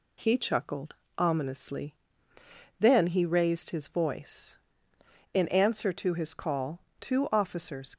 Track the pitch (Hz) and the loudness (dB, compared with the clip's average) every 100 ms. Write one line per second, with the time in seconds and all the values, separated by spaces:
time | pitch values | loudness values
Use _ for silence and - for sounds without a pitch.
0 | _ _ 220 254 - 131 - 143 151 - | _ _ 2 2 2 -2 -2 -8 -8 -16
1 | _ - 175 160 139 135 - 139 143 _ | _ 0 2 2 -2 -6 -8 -8 -8 _
2 | _ _ _ - - - - _ 214 247 | _ _ _ -20 -20 -20 -20 _ 6 6
3 | 170 175 175 175 170 170 - 165 - 175 | 4 2 2 2 2 0 -4 -8 -4 -2
4 | 160 - 143 - - - _ _ _ _ | -2 -2 -10 -14 -14 -18 _ _ _ _
5 | _ _ _ 196 175 185 202 220 196 180 | _ _ _ 0 2 4 2 2 -4 -2
6 | 185 170 156 - 175 139 131 175 _ _ | -2 -2 -4 -6 -4 -2 -4 -8 _ _
7 | - 254 277 214 196 170 - 135 135 | -2 -2 2 0 0 -6 -8 -10 -10